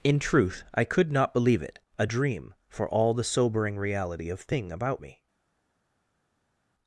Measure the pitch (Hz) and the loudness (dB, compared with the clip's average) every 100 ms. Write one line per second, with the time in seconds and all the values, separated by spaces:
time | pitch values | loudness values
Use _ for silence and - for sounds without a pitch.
0 | 143 143 - 160 92 - - - 117 - | 2 0 4 4 4 -2 -6 -2 0 2
1 | 170 139 135 - 120 107 73 - _ - | 2 2 2 2 2 2 -2 -14 _ -4
2 | 110 117 143 92 62 - _ - 101 107 | -2 0 -2 -4 -10 -20 _ -6 -2 2
3 | 113 117 113 - 120 110 107 101 101 101 | 2 2 -2 2 2 2 -2 -2 -4 -2
4 | 90 82 85 92 - 147 92 85 123 131 | -4 -6 -6 -8 -4 -6 -4 -6 -6 -6
5 | 71 - _ _ _ _ _ _ _ _ | -10 -20 _ _ _ _ _ _ _ _
6 | _ _ _ _ _ _ _ _ | _ _ _ _ _ _ _ _